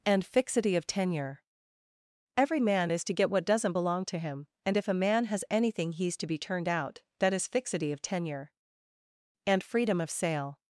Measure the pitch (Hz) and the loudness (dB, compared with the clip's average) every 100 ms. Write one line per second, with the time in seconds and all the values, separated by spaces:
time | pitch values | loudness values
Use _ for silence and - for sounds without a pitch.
0 | 208 196 175 247 254 247 208 175 - 202 | 2 2 2 0 2 0 2 0 0 -2
1 | 185 165 135 139 _ _ _ _ _ _ | 0 -2 -4 -10 _ _ _ _ _ _
2 | _ _ _ - 277 320 226 196 175 170 | _ _ _ 2 2 2 2 2 2 0
3 | - 185 190 190 175 220 196 180 175 175 | 0 2 2 2 2 2 2 0 0 -2
4 | 190 170 160 139 143 _ - 202 202 185 | -4 -6 -6 -8 -12 _ 0 0 0 0
5 | 190 220 233 208 - 214 233 - 165 160 | 2 2 0 -4 0 0 0 0 -4 -2
6 | 180 - 165 160 - 185 175 170 139 - | -4 -2 -6 -6 -4 -4 -2 -2 -4 -8
7 | _ _ 190 190 - 254 - 175 151 156 | _ _ 0 0 -2 -4 -2 -4 -2 -4
8 | - 185 170 143 151 _ _ _ _ _ | -4 -4 -4 -6 -12 _ _ _ _ _
9 | _ _ _ _ - 190 - 233 226 180 | _ _ _ _ 0 0 2 0 2 2
10 | 160 - 170 151 139 139 _ | 0 -2 -2 -2 -4 -12 _